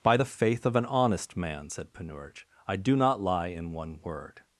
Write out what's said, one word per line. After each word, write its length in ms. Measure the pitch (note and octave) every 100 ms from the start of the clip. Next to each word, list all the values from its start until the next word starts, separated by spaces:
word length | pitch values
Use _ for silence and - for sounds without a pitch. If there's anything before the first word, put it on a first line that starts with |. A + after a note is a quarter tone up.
By 140 | A2+
the 100 | B2
faith 400 | C3 - A2+ A#2+
of 120 | B2+ A#2+
an 100 | A#2+
honest 500 | C3 B2 F2+ - -
man, 360 | E2+ D2+ D2+
said 240 | - D#2
Panurge, 520 | - D#2+ D2 C#2+ - - _ -
I 80 | G2
do 200 | G#2+ C3+
not 260 | C3 A#2+
lie 260 | F#2+ F2+ F2
in 240 | E2+ E2+
one 280 | E2 D#2+ D#2
word. 400 | E2+ D2+ D2 - _